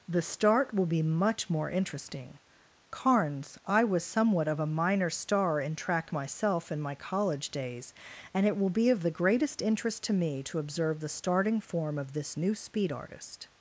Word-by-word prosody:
"The 175 0 +1
start 220 +9 +3
will 190 -2 +2
be 165 -1 +1
much 185 +8 +1
more 155 -3 -1
interesting, 145 -7 -5 0.5
Carnes. 150 - +1
I 210 +4 +5
was 180 -6 +1
somewhat 180 -3 +2
of 155 0 0
a 155 - 0
minor 170 +4 +1
star 175 -3 +1
in 150 +3 -4
track 165 +1 -2
myself 170 +5 -2
in 150 -2 -3
my 140 -1 -5
college 185 -2 -2
days 125 -3 -7 0.4
and 190 +2 +3
it 210 - +2
will 195 -1 +2
be 225 +6 +3
of 240 -9 +3
the 170 - +2
greatest 235 - +2
interest 220 +1 -1
to 220 - 0
me 160 -8 0
to 160 +4 -5
observe 155 +1 -2
the 155 - -5
starting 195 +7 +1
form 155 -6 -4
of 135 -1 -7
this 150 0 -5
new 190 +7 +1
speed 210 -3 -3
artist. - - -12
170 Hz, 185 wpm, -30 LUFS, 155-205 Hz, 0.5 s, I